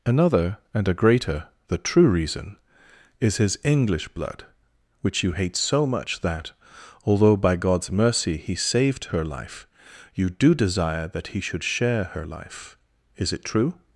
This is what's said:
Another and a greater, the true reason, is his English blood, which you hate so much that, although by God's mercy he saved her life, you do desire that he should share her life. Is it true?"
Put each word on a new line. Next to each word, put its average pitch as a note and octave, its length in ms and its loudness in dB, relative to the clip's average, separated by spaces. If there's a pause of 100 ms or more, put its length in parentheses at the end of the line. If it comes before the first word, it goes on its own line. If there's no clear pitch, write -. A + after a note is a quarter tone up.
Another A#2 520 2 (160)
and G2+ 140 0
a F#2 80 2
greater, A2 540 2 (180)
the F2+ 100 -2
true E3+ 300 4
reason, F2 500 -2 (640)
is A2 180 2
his G2+ 280 0
English C3 440 0
blood, - 360 -10 (560)
which - 240 -2
you F2+ 80 0
hate F2+ 240 -4
so D3 280 0
much B2+ 360 -4
that, E2 320 -6 (500)
although G#2 320 6
by F#2 220 2
God's F2+ 340 0
mercy G2+ 460 0
he F2 180 -6
saved C3 500 -2
her E2 200 -2
life, C2+ 420 -12 (480)
you F#2+ 140 0
do C#3 260 4
desire F2 540 -2
that - 200 -8
he G2 120 -6
should - 240 -8
share A#2+ 400 -2
her E2 200 -10
life. - 540 -16 (380)
Is - 180 -4
it - 100 -8
true?" B2+ 360 -2 (160)